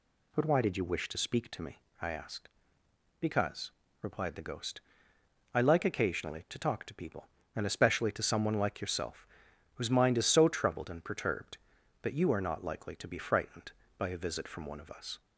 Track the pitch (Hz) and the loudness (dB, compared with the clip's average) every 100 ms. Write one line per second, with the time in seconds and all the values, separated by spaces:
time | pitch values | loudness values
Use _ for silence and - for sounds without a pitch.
0 | _ _ _ - 151 139 110 95 90 85 | _ _ _ -2 2 4 4 0 -2 -2
1 | - - - 120 - - 78 - _ _ | -2 -6 0 0 -2 -10 -10 -12 _ _
2 | 82 78 - - - _ _ _ _ _ | -6 -6 -8 -14 -16 _ _ _ _ _
3 | _ _ 160 - 80 - - _ _ _ | _ _ 0 2 0 -4 -14 _ _ _
4 | 104 - 90 78 82 71 - - _ _ | -8 -4 -4 -4 -8 -8 -10 -12 _ _
5 | _ _ _ _ _ 120 127 170 190 - | _ _ _ _ _ 2 6 6 4 2
6 | 107 85 78 78 - - 156 110 - 104 | 2 2 -6 -8 -12 -4 -2 -2 -8 -10
7 | 85 76 - _ _ - 101 - 120 - | -10 -12 -18 _ _ -4 -2 4 4 6
8 | 113 - - 110 107 107 101 - 101 - | 0 0 0 2 2 2 0 -2 -6 -4
9 | 64 - - - - _ _ - 113 127 | -6 -8 -20 -20 -20 _ _ -6 2 4
10 | 127 117 - 160 160 - 98 76 80 85 | 6 4 4 6 6 4 -2 -2 -8 -10
11 | - 104 92 - - - _ _ _ _ | -8 -4 -2 -4 -8 -18 _ _ _ _
12 | - 139 180 104 92 78 82 78 - 82 | -4 0 2 2 0 -2 -4 -6 -8 -10
13 | 85 85 - 104 78 85 - - _ _ | -8 -8 2 2 2 -14 -18 -20 _ _
14 | 95 90 87 80 - - 73 73 76 - | -4 -2 -4 -4 -6 -8 -8 -10 -12 -14
15 | - - _ | -12 -14 _